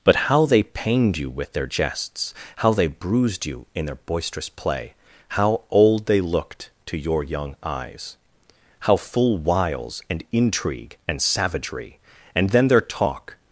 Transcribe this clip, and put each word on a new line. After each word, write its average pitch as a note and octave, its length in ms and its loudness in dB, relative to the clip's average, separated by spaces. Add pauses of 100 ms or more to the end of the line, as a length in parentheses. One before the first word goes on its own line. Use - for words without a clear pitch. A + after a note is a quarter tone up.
But F2+ 120 6 (120)
how D3 180 4
they B2 180 4
pained A2+ 540 0
you C#2 120 -6
with C2+ 240 -8
their C#2 140 -4
jests; - 680 -6 (240)
how A2+ 160 2
they G2 140 2
bruised G2+ 580 -2
you B1 300 -10
in D#2+ 100 -4
their C#2 120 -8
boisterous - 520 -6
play; C2 460 -6 (360)
how G#2+ 400 0
old G#2+ 360 6
they G#2 160 4
looked E2+ 480 -4 (160)
to E2+ 120 -6
your D#2 260 -2
young C#2+ 400 -8
eyes; C2 520 -10 (680)
how G2+ 140 4
full A#2+ 420 0
wiles D#2 680 -2
and E2 240 -4
intrigue F#2 680 -2 (100)
and D2 120 -4
savagery! D#2 760 -4 (380)
And G2 160 2
then B2+ 160 6
their B2 140 6
talk! - 560 -4 (140)